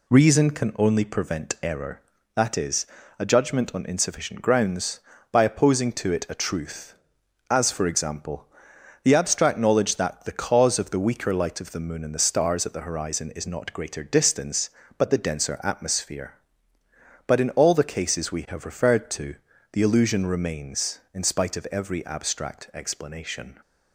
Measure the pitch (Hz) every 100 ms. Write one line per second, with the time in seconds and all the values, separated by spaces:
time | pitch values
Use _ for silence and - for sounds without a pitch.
0 | _ 127 156 143 151 147 117 - 107 107
1 | 104 - 87 80 76 - 82 73 69 -
2 | _ _ _ - 110 - 71 - - -
3 | - - 101 120 139 135 113 92 - 90
4 | - - - - - 123 101 90 - -
5 | _ - _ 117 110 - 143 131 123 -
6 | 95 85 - 82 - 92 76 - - _
7 | _ _ _ _ _ 127 120 - 90 82
8 | 78 76 76 73 _ _ - - - -
9 | 131 143 175 - 156 107 110 107 101 -
10 | 92 - - - - 120 127 120 98 95
11 | 101 123 - 92 87 - 92 87 82 82
12 | 78 76 - - 82 87 - 80 82 80
13 | 78 78 78 87 87 85 - - 80 -
14 | 76 151 151 - 71 - - _ - _
15 | - - 87 76 - 73 95 - 82 -
16 | - 71 69 _ _ _ _ _ _ _
17 | _ _ - 123 127 - 160 160 139 -
18 | 90 - 80 85 78 85 90 - 123 117
19 | - - 71 71 _ _ _ 101 107 117
20 | 113 104 92 87 87 78 69 71 - -
21 | _ 92 90 - 92 87 - 101 98 90
22 | - 76 - - 73 - - 80 - -
23 | 73 82 78 - 64 69 _ _ _